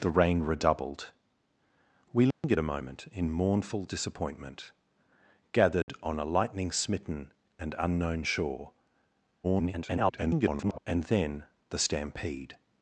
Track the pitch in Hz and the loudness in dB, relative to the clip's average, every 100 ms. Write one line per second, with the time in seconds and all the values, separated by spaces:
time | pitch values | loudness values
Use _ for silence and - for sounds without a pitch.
0 | 92 82 87 87 78 80 82 76 67 71 | 4 6 6 4 2 2 4 2 -2 -8
1 | - _ _ _ _ _ _ _ _ _ | -14 _ _ _ _ _ _ _ _ _
2 | _ 120 127 - - 87 78 71 65 67 | _ 4 4 4 2 2 2 -4 -6 -14
3 | - 98 82 82 95 101 101 104 90 92 | -12 -4 -2 2 2 2 0 -6 -6 -6
4 | - - 78 - 69 69 - _ _ _ | -6 -6 -6 -6 -14 -16 -20 _ _ _
5 | _ _ _ _ _ 117 92 87 - - | _ _ _ _ _ 4 6 4 -2 -6
6 | 80 78 76 87 117 98 90 - - 101 | -4 -4 0 0 0 -2 -4 -4 -4 -4
7 | - 76 69 _ _ - 80 80 87 87 | -4 -8 -8 _ _ -10 -8 -2 0 0
8 | 85 82 - - 78 65 76 _ _ _ | 0 -2 -2 -2 -4 -6 -12 _ _ _
9 | _ _ _ _ 92 95 87 92 - 92 | _ _ _ _ 0 2 0 -4 -4 0
10 | 101 - 80 160 104 73 95 - - 87 | 0 0 0 2 2 2 -2 -4 -4 -2
11 | 80 107 76 73 - _ _ - - 78 | 2 2 2 -4 -14 _ _ -4 -2 -2
12 | 76 - 87 67 65 - _ _ | -4 -6 -8 -8 -12 -18 _ _